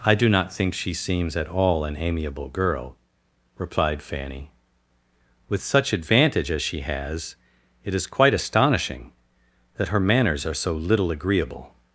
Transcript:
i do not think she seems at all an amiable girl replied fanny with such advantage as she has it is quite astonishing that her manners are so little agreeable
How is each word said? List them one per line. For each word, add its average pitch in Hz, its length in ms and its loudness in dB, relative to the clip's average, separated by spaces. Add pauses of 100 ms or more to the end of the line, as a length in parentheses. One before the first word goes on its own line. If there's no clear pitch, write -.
i 107 120 6
do 113 140 2
not 95 220 2
think 92 220 -2
she - 200 -6
seems 85 440 -2
at 80 100 -2
all 87 380 2
an 76 100 -4
amiable 76 540 -4
girl 69 480 -4 (600)
replied 78 440 -2
fanny 69 500 -10 (960)
with 101 140 -2
such - 320 2
advantage 110 560 2
as 78 120 -2
she - 200 -6
has 76 540 -6 (480)
it 95 100 -4
is 92 140 -2
quite 139 260 4
astonishing - 760 0 (640)
that 92 120 -2
her 98 120 2
manners 95 460 2
are 80 80 -4
so - 180 -4
little 87 380 2
agreeable 80 640 -2 (200)